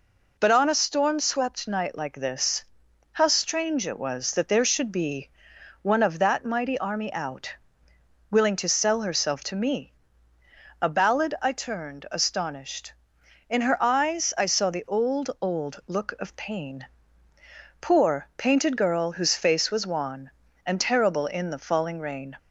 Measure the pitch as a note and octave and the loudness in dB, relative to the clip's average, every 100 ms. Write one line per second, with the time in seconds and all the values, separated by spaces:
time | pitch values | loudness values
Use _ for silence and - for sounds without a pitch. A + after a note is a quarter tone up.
0 | _ _ _ _ G#3 A#3 C#4+ D4 - D4 | _ _ _ _ 6 6 6 2 0 2
1 | C#4+ D4+ - C#4 B3+ - - G3 F3 - | 2 2 -2 0 -2 -4 -4 -2 -2 -4
2 | D3+ C#3 C3+ C3 - - - - _ _ | -8 -4 -4 -2 -2 -2 -8 -20 _ _
3 | _ - D#4+ - - D#4+ D#4+ D4 F#3 G#2 | _ 2 4 4 0 -2 0 -2 -2 -4
4 | C3+ B2+ B2+ - G3+ G#3+ B3 - A#3+ F3+ | -4 -4 -2 -2 2 2 2 0 -2 -2
5 | D#3 C#3 - _ - - - - G3 A3 | -2 -4 -10 _ -20 -20 -20 -6 0 2
6 | G#3+ E3 F#3+ - A#3 A#3 B3+ C4 G3 G#3 | 2 2 2 2 -2 -4 -2 -4 -4 -4
7 | G#3+ E3+ C#3+ C3 - - _ _ _ _ | -6 -6 -6 -8 -14 -16 _ _ _ _
8 | _ _ _ G#3+ G#3+ F#3 F3 - G#3+ A3+ | _ _ _ 4 4 0 0 2 2 2
9 | G#3 D#3+ - C#3 - F#3+ A#3+ A3+ C3 _ | 0 0 0 -2 -4 -4 -2 -2 -6 _
10 | _ _ _ _ _ - - - E3+ D#3 | _ _ _ _ _ -20 -20 -4 0 4
11 | G3 C4 D#4 - C4 C4+ - G3 D3+ C#3 | 4 4 0 0 -2 -2 -6 -6 -8 -12
12 | - - - G3 E3 C#3 C3+ - - - | -8 -2 -2 0 -4 -6 -10 -12 -12 -20
13 | _ _ _ _ _ A#3+ A#3+ - A#3+ C4 | _ _ _ _ _ 0 2 2 4 4
14 | D4+ E4 - - F#3+ - G3 F3 - G#3 | 2 0 -4 -2 0 2 0 -2 -2 0
15 | A#3+ C#4 C4+ - F#3+ E3+ D3 - - F#3 | 2 0 -4 -4 -2 -2 -4 -8 -6 -4
16 | G#3 - G3 - - G#3 C#3 C3+ B2+ _ | -4 -8 -12 -10 -8 -8 -8 -12 -16 _
17 | _ _ _ _ - - - _ - E4+ | _ _ _ _ -20 -20 -20 _ 4 6
18 | F#3+ C#3+ - - B3 C4+ D#4 B3+ F#3+ E3+ | 6 2 -4 -4 2 4 2 2 2 2
19 | E3+ E3+ E3+ - F3 D#3+ - G#3+ G3 E3 | 0 0 -2 2 2 2 0 -2 -2 -4
20 | C#3 C3+ C3+ _ _ _ - F#3 - B3 | -4 -8 -14 _ _ _ -4 -2 0 4
21 | G#3+ D#3 C#3+ B2+ F3+ - - E3 E3 E3+ | 4 2 -2 -4 -6 -6 0 0 0 -4
22 | D3+ C#3 E3+ - _ | -8 -8 -12 -16 _